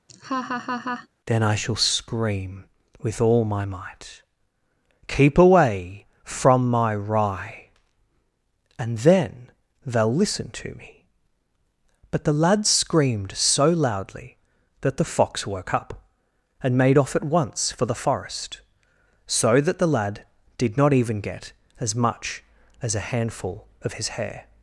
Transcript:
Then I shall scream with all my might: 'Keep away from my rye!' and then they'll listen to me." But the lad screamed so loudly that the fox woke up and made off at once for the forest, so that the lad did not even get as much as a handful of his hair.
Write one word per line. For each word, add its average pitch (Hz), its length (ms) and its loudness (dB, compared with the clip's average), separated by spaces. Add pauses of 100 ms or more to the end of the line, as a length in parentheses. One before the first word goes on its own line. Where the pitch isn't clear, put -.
(1300)
Then 113 180 2
I 107 120 2
shall 107 200 -4
scream 98 880 -4 (340)
with 117 220 -4
all 117 240 4
my 101 180 -2
might: - 600 -12 (840)
'Keep 139 300 4
away 113 680 4 (200)
from 127 440 4
my 117 240 0
rye!' 104 760 -4 (1080)
and 117 200 -4
then 127 520 2 (360)
they'll 113 280 2
listen - 380 -2
to - 220 -12
me." - 320 -20 (1040)
But - 140 -4
the 151 80 2
lad 185 320 2
screamed 123 720 0
so - 320 2
loudly 127 680 -2 (460)
that 135 160 -2
the 165 120 0
fox - 380 0
woke 95 260 -6
up - 320 -8 (560)
and 127 160 0
made 131 200 6
off 139 180 2
at 170 80 -2
once 151 480 -2
for - 140 -4
the 120 160 -6
forest, - 580 -4 (680)
so 131 360 2
that 175 160 -2
the 175 100 0
lad 110 380 -2 (320)
did 113 180 -2
not 143 160 4
even 113 300 2
get 95 320 -12 (260)
as 110 160 -4
much - 480 -4 (380)
as 117 140 -4
a 95 160 -6
handful 110 540 -6 (160)
of - 120 -6
his - 260 -8
hair. 107 260 -10 (160)